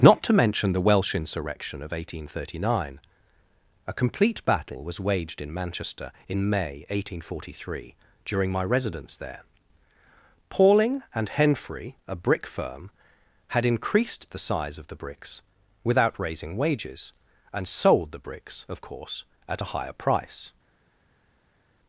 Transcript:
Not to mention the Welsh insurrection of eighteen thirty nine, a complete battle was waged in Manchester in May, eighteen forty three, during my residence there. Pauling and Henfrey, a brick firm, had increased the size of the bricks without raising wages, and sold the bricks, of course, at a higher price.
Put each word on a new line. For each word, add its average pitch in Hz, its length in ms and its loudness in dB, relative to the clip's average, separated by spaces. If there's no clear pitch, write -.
Not 202 200 12
to 226 100 4
mention 107 380 4
the 92 100 2
Welsh 101 320 4
insurrection 76 720 -4
of 76 100 -8
eighteen 82 320 -8
thirty 80 400 -6
nine, 82 320 -2
a 110 60 -8
complete 202 520 0
battle 71 380 -2
was 85 160 -6
waged 95 400 -2
in 76 140 -8
Manchester 87 560 -6
in 98 220 0
May, 78 400 -2
eighteen 98 320 -4
forty 80 320 -10
three, 67 400 -10
during 95 260 0
my 92 120 0
residence 98 520 -2
there. 65 260 -12
Pauling 214 540 6
and 110 160 -2
Henfrey, 123 680 0
a 95 80 -4
brick 101 320 0
firm, 73 420 -8
had 120 140 2
increased 123 680 0
the - 80 -8
size 76 400 -2
of 78 80 -16
the - 80 -12
bricks - 480 -8
without 117 340 2
raising 82 400 -4
wages, 117 560 -4
and 95 140 -4
sold 101 440 4
the 69 140 -14
bricks, - 420 -12
of 92 140 -10
course, - 420 -12
at 90 140 -4
a - 120 -6
higher 65 220 -6
price. - 600 -2